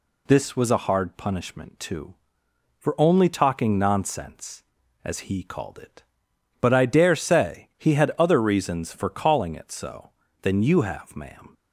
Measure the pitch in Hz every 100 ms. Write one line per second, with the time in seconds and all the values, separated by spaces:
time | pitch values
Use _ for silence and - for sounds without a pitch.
0 | _ _ - 139 - - 117 113 - 95
1 | 90 - 104 92 - - - _ - 85
2 | - - _ _ _ _ _ _ - -
3 | 156 185 180 - 139 131 117 98 101 101
4 | 92 - - - - - _ _ _ _
5 | - - - 95 - - 50 - - -
6 | _ _ _ _ _ _ 120 127 127 147
7 | 175 156 - 165 90 - _ _ 156 147
8 | 151 - 175 151 110 101 92 85 82 -
9 | 98 - 160 147 87 78 - - 67 62
10 | - _ _ _ 98 95 117 180 107 78
11 | - - 69 - - _ _